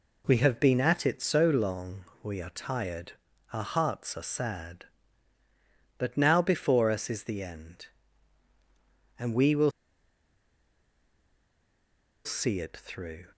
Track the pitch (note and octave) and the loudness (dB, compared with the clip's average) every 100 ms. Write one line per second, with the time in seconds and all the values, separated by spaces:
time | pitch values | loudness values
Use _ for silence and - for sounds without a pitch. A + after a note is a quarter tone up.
0 | _ _ - A#2+ C3+ A#2 C#3 B2+ C#3+ F3 | _ _ 2 4 4 4 4 6 2 2
1 | C3+ - - D3+ E3 C#3 G2+ F#2 F#2 F#2 | 0 -2 0 2 4 4 0 -2 -8 -10
2 | F2+ - G#2+ G2+ E2 - - C3 F#2+ E2+ | -14 -12 -6 -6 -6 -10 -6 -4 -4 -6
3 | E2+ - _ _ _ A2 G#2 E3 D#3 G#2 | -10 -20 _ _ _ -8 -2 0 0 -2
4 | - - - - A#2+ F#2 E2 E2+ - _ | -8 -10 -10 -6 -4 -4 -10 -14 -20 _
5 | _ _ _ _ _ _ _ _ _ _ | _ _ _ _ _ _ _ _ _ _
6 | B2 - C#3+ E3+ F3 F3 - B2+ A2 G#2+ | -4 2 4 4 2 0 4 4 4 0
7 | - A2 - G2+ F#2 E2 D#2+ F2 - _ | -4 -8 -6 -6 -8 -10 -16 -18 -20 _
8 | _ _ _ _ _ _ _ _ _ _ | _ _ _ _ _ _ _ _ _ _
9 | _ - A#2+ A2+ C#3+ D3 D3 - _ _ | _ -8 -2 2 2 4 0 0 _ _
10 | _ _ _ _ _ _ _ _ _ _ | _ _ _ _ _ _ _ _ _ _
11 | _ _ _ _ _ _ _ _ _ _ | _ _ _ _ _ _ _ _ _ _
12 | _ _ - - B2 F#2+ E2 - - - | _ _ -10 -4 -2 -2 -6 -12 -16 -12
13 | E2+ D#2+ F2 | -12 -12 -18